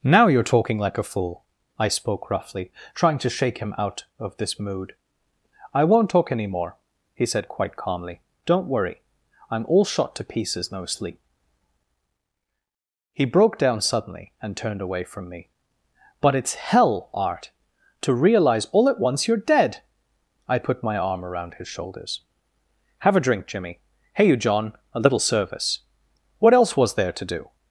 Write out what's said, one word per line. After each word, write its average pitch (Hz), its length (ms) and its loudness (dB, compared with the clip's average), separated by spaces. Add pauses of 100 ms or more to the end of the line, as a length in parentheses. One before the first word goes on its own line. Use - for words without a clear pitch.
"Now 196 240 6
you're 127 300 4
talking 110 220 0
like 101 180 -2
a 104 60 -2
fool!" 90 400 -6 (340)
I 107 100 -2
spoke - 440 -4
roughly, 92 400 -6 (240)
trying 156 240 2
to 127 100 -2
shake 120 300 -4
him 107 180 -8
out 104 280 -6 (140)
of 110 180 -8
this - 220 -6
mood. 98 340 -8 (800)
"I 139 100 2
won't 208 260 4
talk 175 220 2
any 110 160 -2
more," 90 300 -6 (360)
he 120 140 0
said 110 200 -4
quite - 280 -6
calmly. 87 460 -8 (260)
"Don't 185 200 2
worry. 104 360 -2 (480)
I'm 113 160 -4
all 190 180 6
shot - 300 -4
to - 80 -8
pieces - 480 -6
no 92 160 -8
sleep." - 320 -8 (1900)
He 143 120 0
broke 190 340 4
down 120 220 2
suddenly 87 600 -6
and 104 160 -8
turned 104 240 -6
away 92 220 -4
from 90 260 -12
me. 87 200 -16 (720)
"But 139 160 4
it's 131 200 -4
hell, 127 580 2
Art, 90 380 -4 (500)
to 135 120 0
realize 135 580 4
all 233 180 4
at 247 100 -2
once 139 280 -2
you're 226 240 0
dead!" 190 300 2 (680)
I 127 100 0
put - 260 -4
my 107 140 -2
arm 92 260 -2
around 87 320 -8
his - 120 -14
shoulders. - 540 -10 (760)
"Have 196 160 2
a 185 60 4
drink, 123 240 0
Jimmy. 90 360 -12 (320)
Hey 208 140 4
you, 143 100 4
John, 110 380 0 (180)
a 123 60 -6
little 131 200 4
service!" - 600 -2 (600)
What 233 160 8
else 247 200 4
was 123 200 2
there 92 160 0
to - 140 -10
do? 87 260 -8 (180)